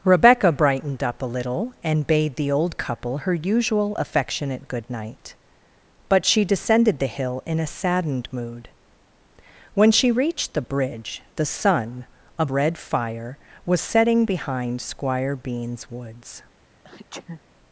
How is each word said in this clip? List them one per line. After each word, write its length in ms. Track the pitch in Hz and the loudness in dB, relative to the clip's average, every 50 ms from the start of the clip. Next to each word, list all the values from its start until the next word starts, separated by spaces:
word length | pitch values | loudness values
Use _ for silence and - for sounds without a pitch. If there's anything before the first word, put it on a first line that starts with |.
| - | 6
Rebecca 480 | 190 185 165 185 240 247 247 - 175 | 4 6 8 8 8 8 8 4 2
brightened 520 | 151 - 151 143 135 135 - 147 135 123 139 | 4 4 4 4 4 0 -2 -6 -4 -2 -2
up 180 | 123 120 - | -4 -2 -4
a 60 | 135 | -6
little 460 | 120 117 127 120 123 123 147 214 254 - _ - | -4 -4 -4 -4 -2 -2 -2 -4 -6 -8 _ -2
and 240 | 160 156 156 143 | 0 0 0 2
bade 280 | - 156 156 156 151 127 | 4 2 2 2 0 -2
the 140 | - 143 139 | -2 -2 0
old 260 | 139 143 165 180 160 | 2 2 0 0 -2
couple 440 | - - - 120 - - 120 127 147 | -6 -6 -6 -6 -4 -4 -6 -6 -2
her 160 | - 190 175 | -2 -2 -2
usual 600 | 165 147 185 214 240 226 - 220 208 208 202 208 | 0 0 0 0 2 2 2 0 0 0 0 -2
affectionate 680 | - 147 - - 147 127 - - - 147 139 135 - - | -4 -6 0 0 -2 -2 0 -6 -4 -4 -4 -4 -6 -8
good 220 | - - 120 110 - | -8 -8 -8 -6 -6
night, 460 | 127 113 107 110 131 _ _ - - _ _ _ _ _ _ _ _ _ _ _ _ _ _ - | -8 -8 -8 -10 -12 _ _ -20 -20 _ _ _ _ _ _ _ _ _ _ _ _ _ _ 2
but 160 | 196 190 - | 2 2 2
she 180 | - - 220 208 | 2 2 2 4
descended 540 | 180 202 - - - 220 233 233 226 165 | 2 0 0 2 2 4 6 6 4 2
the 100 | 131 139 | 2 -2
hill 360 | 127 - - 131 127 127 127 - | -4 -2 -4 -4 -4 -4 -6 -4
in 140 | - 160 160 | -4 -2 -2
a 80 | 160 | -2
saddened 600 | 143 - - - 180 180 180 170 156 135 127 117 - | -4 -6 -4 -2 0 0 0 0 0 -2 -4 -4 -6
mood. 380 | - 123 120 117 117 120 117 - _ _ _ _ _ _ _ _ _ _ _ _ _ - - - - - - - - | -8 -8 -6 -8 -10 -14 -16 -18 _ _ _ _ _ _ _ _ _ _ _ _ _ -20 -20 -20 -20 -20 -20 -6 2
When 160 | 196 208 220 | 4 6 6
she 180 | 214 - - 247 | 6 4 2 2
reached 460 | 226 240 277 320 - - - - - | 2 2 0 0 -2 -4 -8 -4 -4
the 60 | 151 | -4
bridge 600 | 123 - 143 139 135 127 123 113 113 - - - - _ _ | -4 -2 -2 -2 -2 -2 -4 -10 -12 -12 -14 -16 -18 _ _
the 80 | - 151 | -4 -4
sun, 640 | - - - - 202 180 135 110 113 123 127 120 - _ _ _ - _ | -4 -4 0 2 2 2 2 0 -4 -8 -12 -12 -14 _ _ _ -18 _
a 80 | - 160 135 | -4 -2 0
red 260 | 135 139 143 156 170 | 0 0 0 0 -2
fire, 640 | - - - - 127 120 113 113 117 117 120 143 - - - - - - | -4 -6 -4 -2 -2 -2 -4 -6 -8 -10 -10 -12 -14 -18 -20 -20 -10 -2
was 160 | 170 180 170 | 0 0 0
setting 440 | - - - 226 226 233 233 233 226 | 0 2 2 4 4 4 4 2 2
behind 560 | 214 190 165 - - 131 127 123 120 123 123 | 2 0 -4 -2 -4 -2 -2 -2 -4 -4 -6
Squire 560 | - - - - 143 131 131 127 131 135 143 | -6 -10 -10 -4 -2 -2 0 0 -2 -2 -4
Bean's 520 | 131 - 131 120 120 120 120 120 117 - - | -4 -6 -6 -6 -4 -4 -6 -8 -10 -10 -12
woods. 540 | 120 123 120 113 113 120 117 - - - - _ _ _ _ _ _ _ _ - - - - _ - - - - 170 156 _ _ _ _ _ _ | -12 -12 -12 -14 -16 -16 -18 -18 -20 -20 -20 _ _ _ _ _ _ _ _ -20 -20 -20 -18 _ -16 -16 -14 -14 -16 -16 _ _ _ _ _ _